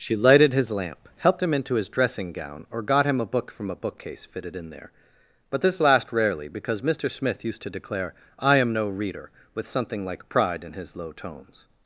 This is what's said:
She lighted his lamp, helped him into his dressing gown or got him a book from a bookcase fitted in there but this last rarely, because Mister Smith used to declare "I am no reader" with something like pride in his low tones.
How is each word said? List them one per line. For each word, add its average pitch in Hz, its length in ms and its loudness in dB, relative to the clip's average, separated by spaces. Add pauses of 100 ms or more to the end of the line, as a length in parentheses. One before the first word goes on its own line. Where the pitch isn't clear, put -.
She - 140 -2
lighted 135 360 8
his 127 200 0
lamp, 92 460 -6
helped - 260 2
him 165 100 0
into 135 220 -2
his 107 120 0
dressing 107 460 -2
gown 73 380 -12
or 117 100 -6
got 135 240 2
him 135 160 0
a 113 40 -2
book 117 260 -4
from 101 180 -8
a 90 60 -6
bookcase - 500 -8
fitted 87 300 -10
in 82 160 -10
there - 200 -16 (600)
but 135 100 0
this 185 180 2
last 139 320 6
rarely, 101 360 0
because 101 340 -6
Mister 143 260 -2
Smith - 380 -4
used 113 160 -6
to - 80 -10
declare 92 460 -8 (240)
"I 139 180 6
am 120 160 2
no 110 160 -2
reader" 95 400 -6 (240)
with - 140 -8
something 110 360 -4
like 92 240 -8
pride 90 360 0
in 82 100 -14
his 87 220 -12
low 85 160 -8
tones. - 560 -16 (180)